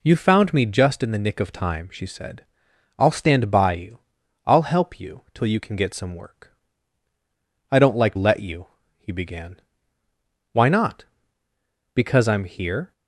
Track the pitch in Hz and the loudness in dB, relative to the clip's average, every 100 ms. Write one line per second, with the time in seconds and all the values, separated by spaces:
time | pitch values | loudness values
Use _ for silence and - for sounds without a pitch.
0 | 151 170 - 190 202 147 113 101 139 - | 2 2 4 4 4 0 0 2 2 0
1 | 117 107 104 - 101 - 90 80 90 - | -4 -2 -4 -4 -8 -4 -6 -6 -10 -14
2 | 113 - - - _ _ _ _ _ - | -14 -12 -16 -16 _ _ _ _ _ 0
3 | 139 - 160 139 104 101 95 87 90 117 | 0 2 2 2 2 2 2 -2 -12 -20
4 | _ _ _ _ - 147 156 170 175 - | _ _ _ _ 2 2 2 -2 -2 -8
5 | 95 - _ - 113 107 - 101 95 - | -16 -16 _ -6 -2 -2 -4 -4 -4 -4
6 | 92 87 - _ - _ _ _ _ _ | -12 -12 -18 _ -20 _ _ _ _ _
7 | _ _ _ _ _ _ _ 135 139 113 | _ _ _ _ _ _ _ 4 4 4
8 | 113 98 104 107 98 85 90 _ _ _ | 0 2 0 0 -4 -14 -16 _ _ _
9 | - 90 85 85 85 95 _ _ _ _ | -10 -8 -8 -12 -14 -20 _ _ _ _
10 | _ _ _ _ _ 117 123 202 165 - | _ _ _ _ _ 2 4 2 -2 -8
11 | _ _ _ _ _ _ _ _ _ - | _ _ _ _ _ _ _ _ _ -4
12 | 117 131 113 104 92 - 87 104 185 _ | 2 2 2 -2 -4 -8 -6 -6 -10 _